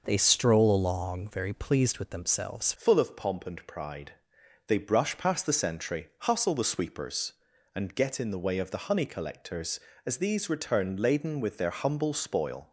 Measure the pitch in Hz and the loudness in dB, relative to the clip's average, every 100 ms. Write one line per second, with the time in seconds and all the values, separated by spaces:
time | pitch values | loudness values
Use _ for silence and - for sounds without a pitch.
0 | - 101 - - 123 110 110 98 92 90 | 0 2 4 6 8 8 8 6 4 0
1 | 92 90 98 95 95 107 - 135 127 - | -2 -6 -6 -6 -6 -6 0 2 2 0
2 | - 117 87 - 98 113 - - - 185 | -8 -6 -2 -2 -4 -4 -6 0 4 4
3 | 127 - 98 92 - 85 - - 76 73 | 4 -2 -6 -4 -8 -12 -12 -10 -8 -8
4 | 71 - _ _ - _ - 104 - 110 | -14 -18 _ _ -20 _ 0 0 4 2
5 | 139 - 180 175 - 147 90 82 - 82 | 2 -2 -2 0 0 0 0 -4 -6 -6
6 | 78 _ - 226 - 143 110 - - - | -8 _ -2 0 0 0 0 -2 -4 -4
7 | 65 - - _ _ _ _ 95 95 - | -6 -6 -8 _ _ _ _ -6 -4 0
8 | 135 - 113 92 92 92 90 101 - 202 | -2 0 -4 -2 0 0 -2 -6 -2 -2
9 | 151 - 78 - - 85 80 - - - | 0 -6 -8 -10 -8 -6 -6 -8 -12 -10
10 | - - 196 214 - 151 - 110 95 95 | -8 -4 -2 -2 -2 -4 0 2 2 0
11 | 117 147 160 147 110 - 87 - 135 147 | 2 2 0 -2 -4 -2 -4 0 -2 0
12 | 151 147 - 92 73 64 - | -2 -4 -2 -2 -2 -6 -12